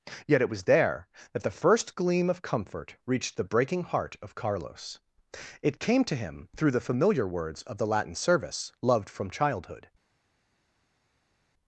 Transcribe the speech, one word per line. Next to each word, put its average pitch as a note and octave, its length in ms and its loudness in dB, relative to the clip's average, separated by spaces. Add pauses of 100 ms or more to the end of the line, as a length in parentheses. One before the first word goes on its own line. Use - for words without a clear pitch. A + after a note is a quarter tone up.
(240)
Yet C#3+ 160 6
it A#2 80 2
was G2+ 140 -6
there A#2 460 4 (240)
that A#2 100 -6
the A2 100 -2
first G#3+ 400 4
gleam F3+ 380 2
of F3+ 100 -4
comfort F2+ 540 -6 (100)
reached B2 320 -2
the A2+ 60 -2
breaking C3+ 400 0
heart A#2 360 -4
of - 140 -16
Carlos. - 680 -6 (640)
It - 160 0
came B3+ 280 2
to D#3 100 -2
him D#2 400 -8
through D3+ 160 2
the A#2+ 100 2
familiar C3+ 460 2
words E2 340 -6
of G#2+ 160 -12
the A2+ 80 0
Latin G#2+ 300 0
service, C3 680 -2
loved A#2+ 300 2
from G2 180 -6
childhood. G2+ 600 -4 (1800)